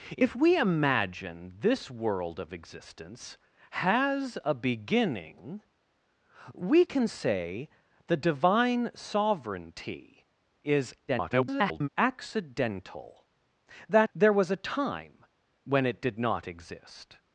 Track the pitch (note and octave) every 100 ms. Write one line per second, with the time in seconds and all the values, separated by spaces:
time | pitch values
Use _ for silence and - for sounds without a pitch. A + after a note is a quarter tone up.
0 | - - B3+ A#3+ E4 F4+ A3 D#3+ C#3+ B2
1 | G2 F2+ F#2 E2+ F2+ F#2 F#3 C4 - A#2
2 | A2+ F#2+ E2+ E2+ E2+ F2+ E2 E2 - -
3 | E2 A#2 - - _ _ _ - F3+ A#3
4 | C#4 C#4 C4 G#3 - C3+ B2+ A#2 G#2 A3+
5 | G#3 G#2+ D#2 D#2 G2 G#3 _ _ _ _
6 | _ _ _ - - - F3+ D#4+ F4 C#4+
7 | A3+ - C3+ F#2+ E2+ G2 D3+ _ _ _
8 | - E3 E3+ C#3+ F3 G#3+ B3 A#3+ A#3+ -
9 | - G#3 G#3+ F#3+ A2+ F#2 E2+ - - D#2
10 | - _ _ _ _ _ C#3+ D3 B2 -
11 | - A#2+ E2+ B2+ C3+ C#4 G3 E3 C#3+ -
12 | A#3+ - - A3 D#3 B2 A#2+ F#2+ - D2+
13 | A1 - _ _ _ _ _ - - G#3+
14 | A3 D#3+ G#3+ G3+ F3 F#3+ - - C4 E2
15 | D#2+ _ _ _ _ _ - C3+ C3 G#2+
16 | B2+ G#2+ A#2 F#2 F#2 E2+ - - - -
17 | - - _